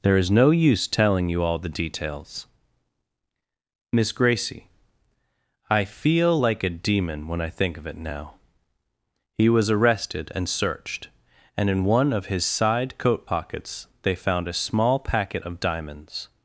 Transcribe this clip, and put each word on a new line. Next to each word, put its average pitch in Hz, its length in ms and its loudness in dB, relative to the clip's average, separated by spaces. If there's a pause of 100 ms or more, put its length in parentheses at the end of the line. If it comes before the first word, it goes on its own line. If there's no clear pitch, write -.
There 98 140 6
is 92 140 2
no 120 180 6
use 160 380 4
telling 95 420 2
you 85 140 0
all 85 160 0
the 85 100 -6
details. 76 800 -8 (1500)
Miss 117 180 2
Gracie. - 560 0 (1000)
I 104 160 2
feel 165 560 0
like 113 240 0
a 92 60 -2
demon 85 580 -2
when 85 140 -2
I 80 80 -4
think 87 260 -2
of 78 100 -12
it 76 120 -10
now. 76 380 -10 (1000)
He 113 120 6
was 110 200 4
arrested 107 640 0
and 90 140 -2
searched, - 640 -6 (480)
and 104 100 2
in 95 160 2
one 123 300 4
of 101 120 -4
his 92 200 -2
side 120 500 -2
coat - 320 0
pockets - 640 -8 (160)
they 95 120 2
found 87 320 -2
a 85 60 -6
small 117 460 0
packet - 440 -4
of 87 160 -8
diamonds. 80 680 -6 (160)